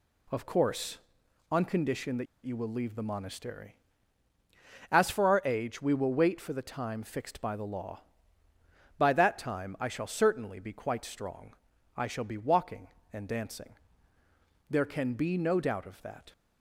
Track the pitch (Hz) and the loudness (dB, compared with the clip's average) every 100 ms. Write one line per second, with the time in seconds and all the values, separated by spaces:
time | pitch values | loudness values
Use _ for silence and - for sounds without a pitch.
0 | _ _ - 131 - 185 123 - - - | _ _ -6 -6 0 2 2 2 -8 -10
1 | _ _ _ _ _ 165 180 185 139 127 | _ _ _ _ _ 0 2 0 0 -2
2 | - 123 123 _ 127 117 113 117 120 107 | -2 -4 -4 _ -8 -4 -2 -2 -4 -4
3 | 107 101 95 - - 104 104 - _ _ | -4 -4 -6 -10 -10 -10 -16 -20 _ _
4 | _ _ _ _ _ _ - - - 165 | _ _ _ _ _ _ -20 -20 4 4
5 | 185 - 196 196 139 113 117 - 143 139 | 6 4 6 6 4 0 0 -2 0 2
6 | 135 131 170 - - 131 - - 117 110 | 2 4 4 4 -6 -8 -8 -6 -4 -4
7 | 107 143 - - 113 107 104 98 95 90 | -6 -8 -8 -8 -6 -4 -4 -6 -8 -12
8 | _ _ _ _ _ _ _ _ - - | _ _ _ _ _ _ _ _ -20 4
9 | 143 139 190 - 131 95 98 95 127 - | 6 8 6 4 -6 -6 -6 -4 -4 -4
10 | 107 - 214 131 107 95 107 - - 120 | -6 4 4 4 -8 -8 -10 -6 -2 -2
11 | - - 98 85 110 - _ _ _ - | -4 -8 -8 -8 -16 -20 _ _ _ -6
12 | 120 - 110 110 117 175 - 98 95 - | -4 -4 -6 -6 2 2 2 -14 -14 -20
13 | _ 107 101 113 104 - - - _ _ | _ -10 -4 -4 -4 -10 -14 -18 _ _
14 | _ _ _ _ _ _ _ 147 143 156 | _ _ _ _ _ _ _ 0 2 0
15 | 127 120 160 180 165 180 160 104 95 92 | -2 0 0 2 2 2 2 -2 -6 -14
16 | - - - _ _ _ | -14 -14 -20 _ _ _